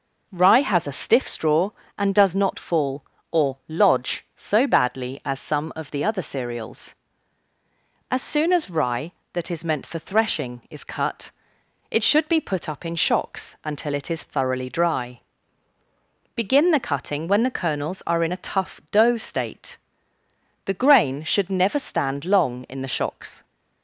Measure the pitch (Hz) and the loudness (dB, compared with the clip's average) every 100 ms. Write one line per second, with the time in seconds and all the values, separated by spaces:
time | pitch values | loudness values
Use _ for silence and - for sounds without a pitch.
0 | _ _ _ 175 185 233 269 185 151 - | _ _ _ 2 6 6 4 0 0 -6
1 | - 254 - - 156 151 202 _ _ - | 2 2 2 -2 2 2 0 _ _ -2
2 | 196 196 196 185 196 - - 165 139 135 | 2 4 4 4 0 -2 -2 0 0 -4
3 | _ _ _ 165 139 131 - 160 202 127 | _ _ _ 2 2 -2 -8 2 4 4
4 | - - _ - - 214 269 170 123 135 | 0 -10 _ -8 0 0 4 2 2 -2
5 | 123 131 143 135 - 147 156 - 151 143 | -8 -6 -6 -6 -2 -2 -2 -8 -6 -2
6 | 175 220 147 139 123 120 110 - - - | -2 -2 -4 -6 -4 -6 -8 -12 -18 -20
7 | _ _ _ _ _ _ _ _ _ _ | _ _ _ _ _ _ _ _ _ _
8 | _ 254 - 294 330 359 - 165 123 120 | _ -2 0 0 2 2 2 0 0 -2
9 | 160 _ _ 180 - 170 165 151 - 165 | -6 _ _ -6 -4 -4 -2 -4 -4 -10
10 | - 202 220 - 127 123 _ 147 - - | 0 0 0 -4 -6 -8 _ -14 -10 -4
11 | 143 - - _ _ _ _ _ _ - | -4 -4 -14 _ _ _ _ _ _ -2
12 | - 302 311 330 - 185 - 143 165 165 | 2 0 2 -2 0 -4 -4 -8 -6 -4
13 | - 214 - - - - 156 147 151 147 | 0 0 -2 -10 -10 -8 -8 -6 -4 -4
14 | - 165 - 143 131 127 127 147 170 143 | -4 -6 -4 -2 0 -2 -4 0 0 0
15 | 123 123 _ _ _ _ _ _ _ _ | -6 -12 _ _ _ _ _ _ _ _
16 | _ _ _ - 196 262 349 294 - 139 | _ _ _ -6 2 4 4 2 0 -4
17 | - 147 165 208 247 - 170 147 147 185 | -2 -4 2 2 2 0 -2 0 -2 -4
18 | - 170 165 175 - 190 180 - _ 202 | -2 0 0 -2 -2 -2 -2 -12 _ 4
19 | 233 233 - 139 120 - - - _ _ | 4 2 -2 -4 -4 -8 -14 -14 _ _
20 | _ _ _ _ _ _ - 196 269 269 | _ _ _ _ _ _ -6 0 6 6
21 | 139 135 156 - 175 185 190 285 - - | 4 -2 -2 -2 0 0 2 0 -2 -2
22 | 135 139 160 196 139 123 123 135 131 - | -2 -4 2 2 2 -4 -8 -8 -6 -2
23 | 131 _ - - _ _ _ _ | -4 _ -16 -16 _ _ _ _